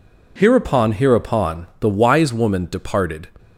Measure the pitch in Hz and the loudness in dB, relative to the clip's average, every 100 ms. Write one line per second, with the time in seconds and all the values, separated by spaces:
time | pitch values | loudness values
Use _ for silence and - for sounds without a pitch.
0 | _ _ _ - 208 254 - 135 110 104 | _ _ _ 0 2 4 2 0 0 0
1 | 135 113 - 113 85 80 90 _ 107 98 | 2 2 0 -2 -2 -6 -14 _ -4 2
2 | 117 147 156 117 113 95 85 92 - 104 | 2 4 0 0 -2 -2 -4 -8 -6 -4
3 | 87 78 82 - - | -4 -8 -16 -20 -20